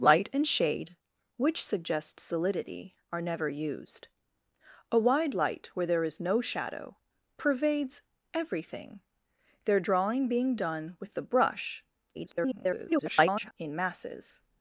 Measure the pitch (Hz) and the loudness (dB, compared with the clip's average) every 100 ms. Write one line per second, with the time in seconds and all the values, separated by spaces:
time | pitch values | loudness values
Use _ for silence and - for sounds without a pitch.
0 | 135 160 196 277 302 - 151 139 165 175 | 8 6 4 0 0 2 2 0 -8 -14
1 | _ _ _ - 277 320 - 196 170 156 | _ _ _ 0 0 0 -2 -2 0 -2
2 | 151 - - 165 180 190 - 87 185 _ | -2 -2 -2 0 0 -2 -6 -10 -12 _
3 | _ 170 170 165 151 143 156 92 - - | _ -6 -4 -2 -4 -4 -4 -6 -8 -14
4 | - _ _ _ _ _ - - _ 233 | -16 _ _ _ _ _ -20 -20 _ 4
5 | 226 277 320 208 139 - - 180 170 170 | 6 4 2 2 0 0 -8 -4 0 2
6 | 160 - 170 220 - 175 127 - - - | 0 -2 0 0 0 -4 -6 -8 -12 -16
7 | _ _ _ - 294 254 302 294 262 - | _ _ _ -2 0 2 2 0 -2 -8
8 | _ _ _ 330 320 170 - - - 202 | _ _ _ -6 -4 -6 -6 -14 -14 -20
9 | _ _ _ _ _ _ - 202 175 185 | _ _ _ _ _ _ 2 2 4 2
10 | 196 254 254 240 262 220 170 160 156 180 | 2 0 2 2 2 0 -2 -4 -8 -12
11 | 196 - - 247 208 - - - _ _ | -8 -8 0 4 4 0 -10 -10 _ _
12 | _ - 170 - 262 196 185 - - 320 | _ -12 -8 -4 -4 -2 -2 -2 -2 -2
13 | 156 - 170 208 220 _ 156 151 185 - | 0 4 4 2 -6 _ -6 -2 -2 -2
14 | - - - - _ _ | -6 -6 -6 -6 _ _